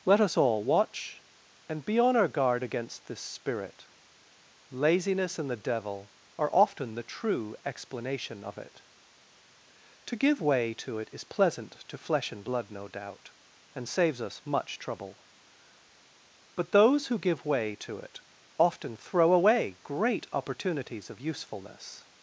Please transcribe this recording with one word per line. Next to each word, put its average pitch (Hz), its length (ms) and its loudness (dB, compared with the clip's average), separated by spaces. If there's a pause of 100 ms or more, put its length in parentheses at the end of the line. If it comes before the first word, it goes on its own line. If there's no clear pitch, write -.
Let 196 160 6
us 214 160 2
all 117 280 4
watch - 580 0 (480)
and 156 160 -6
be 220 140 2
on 247 160 6
our 214 120 6
guard 123 360 2
against 120 440 -6
this - 120 -8
spirit. - 680 -6 (840)
Laziness 175 680 0
and 151 100 -4
the 127 80 -2
devil 104 540 -4 (300)
are 151 120 2
often 147 440 2
the 117 80 -6
true 120 520 -4 (120)
explanation 127 760 -8
of 101 140 -8
it. - 240 -16 (1300)
To - 80 -4
give 269 260 2
way 127 380 2
to 117 180 -6
it 110 140 -6
is - 120 -12
pleasant - 640 -2
to - 120 -14
flesh - 320 -2
and 101 120 -12
blood, 117 280 -4
no 101 180 -12
doubt, 101 440 -12 (440)
and 123 140 -8
saves 160 320 0
us 107 240 -8
much - 340 -4
trouble. 98 380 -10 (1400)
But 175 160 -2
those 254 360 6
who 233 120 0
give 170 260 0
way 117 360 0
to 107 160 -8
it - 240 -14 (360)
often 160 380 2
throw 170 380 4
away 180 500 4
great 180 480 -2
opportunities 139 760 -4
of 104 100 -12
usefulness. - 840 -10 (180)